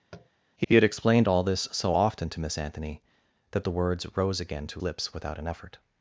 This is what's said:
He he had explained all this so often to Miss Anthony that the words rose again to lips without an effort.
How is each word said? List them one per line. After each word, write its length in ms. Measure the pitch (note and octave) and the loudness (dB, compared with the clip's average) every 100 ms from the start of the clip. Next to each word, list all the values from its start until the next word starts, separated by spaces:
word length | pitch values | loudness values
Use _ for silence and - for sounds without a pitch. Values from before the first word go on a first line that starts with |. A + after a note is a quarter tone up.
| _ - _ _ _ _ | _ -20 _ _ _ _
He 100 | |
he 100 | - | 6
had 80 | A2+ | 6
explained 460 | G#2+ - A2+ A#2 G#2 | 6 2 4 4 6
all 140 | F#2 | 4
this 260 | F#2 F#2 - | 2 -2 -4
so 240 | - G2 | -4 0
often 380 | E2+ G#2+ - D#2+ | 2 2 0 -8
to 100 | - | -6
Miss 180 | D#2 - | -6 -6
Anthony 440 | D2+ D#2 D#2 D2+ _ _ _ _ _ | -8 -8 -10 -10 _ _ _ _ _
that 140 | G2+ | -4
the 80 | F#2+ | -2
words 340 | F2 F2+ F2+ - - | 0 0 -2 -4 -2
rose 240 | F#2+ F2+ | -2 -2
again 280 | E2+ D2 D2 | -6 -8 -8
to 140 | - | -6
lips 320 | F2+ D2+ - | -6 -6 -10
without 240 | D#2+ D2+ D#2 | -8 -8 -6
an 100 | D#2+ | -8
effort. 300 | E2+ F2 - _ _ | -8 -12 -20 _ _